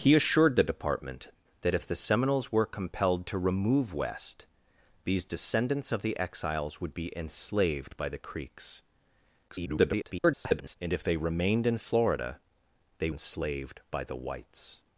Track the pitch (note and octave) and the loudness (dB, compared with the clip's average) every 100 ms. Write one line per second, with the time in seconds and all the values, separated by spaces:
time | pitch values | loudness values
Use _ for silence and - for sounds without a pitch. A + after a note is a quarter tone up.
0 | C3+ D3+ - D#3+ D#3+ A2+ F#2 - D2+ C#2 | 8 6 6 6 6 6 2 0 -2 -2
1 | C2+ B1+ - _ _ _ F2+ F2 - - | -4 -10 -16 _ _ _ 0 0 -2 -4
2 | - G#2+ C3 C#3 A#2+ A2 G#2+ - F#2 - | 2 2 2 0 2 0 0 -4 -6 0
3 | F#2+ F2+ F2 G2 F#2 F#2+ G#2 C3+ A#2 D2+ | 2 2 -2 0 0 2 2 2 0 -2
4 | B1 - - - - _ _ _ _ _ | -4 -6 -14 -16 -20 _ _ _ _ _
5 | - F#2+ - E2+ - A2+ B2 C#3+ - G#2+ | 0 0 0 -4 0 2 2 -2 -2 -2
6 | A2 - F2+ - E2 D#2 D2+ - E2 E2+ | -2 -2 -4 -4 -2 -2 -4 -6 -6 -4
7 | E2 - D#2+ - - G#2 F2+ C#2+ C2+ - | -6 -6 -6 -6 -2 2 2 2 -6 -6
8 | D2 C#2 - D#2+ C2+ - - - _ _ | -6 -6 -8 -10 -10 -12 -12 -12 _ _
9 | _ _ _ _ _ - E2+ G#2 E2+ G#2 | _ _ _ _ _ -8 -4 4 4 4
10 | - F#2 E3+ C#3 - D#2 - - F2 F2 | -2 2 2 2 0 -2 -2 -6 -2 -2
11 | - E2+ D#2+ E2 F#2 A2+ A#2 A#2 - A2+ | 0 0 0 2 2 2 2 -2 0 2
12 | A2+ C#2 B1 - _ _ _ _ _ _ | 2 0 -4 -8 _ _ _ _ _ _
13 | E2 D2+ - - D#2 C#2 C2+ - _ C#2+ | -2 -2 -6 -2 -2 -4 -8 -14 _ -6
14 | C2 B1+ B1+ C2 - - - - _ | -6 -6 -6 -8 -10 -12 -12 -14 _